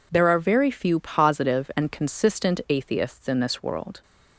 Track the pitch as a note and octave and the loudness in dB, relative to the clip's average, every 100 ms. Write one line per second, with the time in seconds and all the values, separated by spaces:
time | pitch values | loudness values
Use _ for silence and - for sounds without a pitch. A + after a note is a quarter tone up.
0 | _ E3+ F3 E3+ E3 A#3 C#4 - F3+ E3 | _ 2 4 4 2 2 0 -2 -2 -2
1 | - - D#3 D3 C3 B2+ C#3 - D3+ - | -2 2 2 4 0 0 -2 -4 -4 -2
2 | D3 - A3 - F#3+ F3+ - C#3 - - | -6 2 0 2 -2 -2 -2 -4 -2 -4
3 | F2+ - - C3 B2 - - - F#3 - | -4 -6 -4 -2 -2 -4 -6 -6 -8 -16
4 | _ _ _ | _ _ _